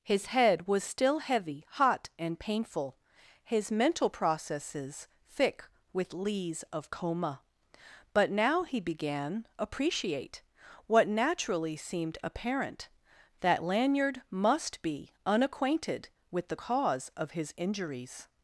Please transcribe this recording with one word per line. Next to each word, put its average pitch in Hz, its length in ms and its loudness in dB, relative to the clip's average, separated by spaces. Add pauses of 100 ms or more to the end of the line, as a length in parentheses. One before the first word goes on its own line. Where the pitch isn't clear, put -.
His 202 240 0
head 202 400 4
was 196 160 2
still 277 360 2
heavy, 175 520 -2
hot, - 460 2
and 165 220 -2
painful, 208 580 -4 (460)
his 214 280 0
mental 233 380 4
processes 147 1000 -2 (200)
thick - 360 0 (280)
with 185 220 -2
lees 185 580 -4
of 156 180 -6
coma; 170 520 -4 (720)
but 202 160 6
now 254 340 2
he 262 160 -4
began 156 680 -4 (120)
appreciate, - 840 -4 (440)
what 214 220 6
naturally 208 680 0
seemed 160 460 -6
apparent, 233 680 -6 (500)
that 170 240 4
Lanyard 269 680 2
must 208 520 0
be 156 300 -6 (140)
unacquainted 254 840 0 (220)
with 175 160 -4
the 156 80 -4
cause 208 640 -2
of - 160 -6
his 160 260 -6
injuries. 170 680 -6 (160)